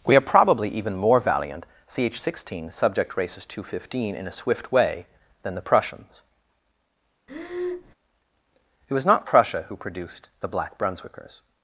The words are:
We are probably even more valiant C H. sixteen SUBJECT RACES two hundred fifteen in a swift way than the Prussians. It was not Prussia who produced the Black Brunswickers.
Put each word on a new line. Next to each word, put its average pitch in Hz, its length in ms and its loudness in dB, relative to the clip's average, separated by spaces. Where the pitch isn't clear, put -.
We 123 100 6
are 135 60 10
probably 151 480 4
even 104 260 -4
more 107 240 4
valiant 73 460 -2
C - 200 -2
H. 113 140 -4
sixteen 85 520 -8
SUBJECT 101 440 -2
RACES 92 300 -4
two - 160 -10
hundred 95 200 -8
fifteen 110 340 -4
in 92 120 -8
a 87 40 -8
swift - 400 -4
way 90 340 2
than 98 100 -4
the 90 80 -6
Prussians. - 640 0
It 139 60 -2
was 135 120 0
not 196 200 2
Prussia 104 420 4
who 101 80 -10
produced 90 520 -10
the 95 80 -6
Black 85 280 -6
Brunswickers. - 680 -8